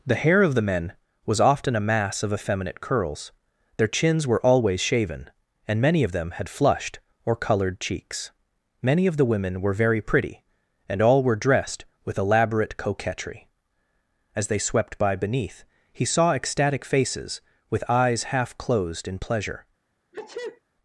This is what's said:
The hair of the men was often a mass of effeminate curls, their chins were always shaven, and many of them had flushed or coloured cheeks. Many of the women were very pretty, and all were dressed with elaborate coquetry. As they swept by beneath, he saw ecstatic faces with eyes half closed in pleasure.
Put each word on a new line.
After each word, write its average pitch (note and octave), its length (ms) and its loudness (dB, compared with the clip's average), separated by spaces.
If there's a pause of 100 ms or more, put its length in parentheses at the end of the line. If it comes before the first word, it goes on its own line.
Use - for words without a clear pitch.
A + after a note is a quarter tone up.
The A#2+ 100 2
hair F3+ 260 4
of D#3+ 140 4
the A#2 80 4
men F2+ 300 -2 (340)
was G#2+ 120 0
often C3 360 4
a G#2+ 60 -2
mass G#2 420 -2
of G#2 100 -2
effeminate F#2+ 480 -6
curls, F2 500 -4 (460)
their A2 100 4
chins D#3+ 380 0
were A#2+ 180 2
always A#2+ 380 4
shaven, E2 480 -2 (380)
and G#2+ 120 0
many D3+ 240 4
of G2 120 0
them E2+ 180 -4
had - 160 -8
flushed - 520 0 (260)
or A#2 100 2
coloured G2 440 0
cheeks. - 520 -8 (500)
Many D#3+ 260 2
of D#3+ 100 0
the C#3+ 80 6
women F#2+ 360 -2
were G2 120 0
very A2+ 280 2
pretty, - 420 -2 (440)
and G2 140 -2
all B2 200 6
were B2+ 140 2
dressed A2 500 0 (200)
with G#2+ 120 -6
elaborate A2 600 2
coquetry. - 720 -8 (840)
As G#2+ 140 -4
they G#2+ 100 0
swept - 400 -2
by G2 160 2
beneath, G#2 500 -4 (280)
he - 120 -4
saw E3+ 280 2
ecstatic C#3 520 -2
faces - 560 -2 (300)
with A2+ 180 -2
eyes B2 360 2
half B2+ 340 -4
closed F#2 500 -2
in F#2 80 -6
pleasure. G2+ 500 -6 (1160)